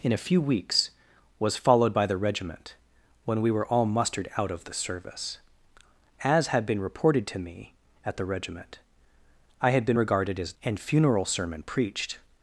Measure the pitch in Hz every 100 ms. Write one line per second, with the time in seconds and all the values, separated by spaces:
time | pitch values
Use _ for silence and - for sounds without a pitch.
0 | 127 107 - 180 143 110 - - - _
1 | _ _ _ _ 107 - - 120 117 107
2 | 101 95 104 98 90 - - - _ _
3 | _ _ - 110 113 107 104 120 110 110
4 | 117 - 90 - 98 85 - - - 90
5 | - - - - _ _ _ - _ _
6 | _ _ 135 160 143 131 110 104 95 -
7 | 160 139 101 98 87 90 107 _ _ _
8 | - - 92 92 - 85 - - _ _
9 | _ _ _ _ _ _ 127 131 113 117
10 | 107 101 95 95 85 - 123 104 - 151
11 | 151 107 92 - 87 80 - - 104 -
12 | - - _ _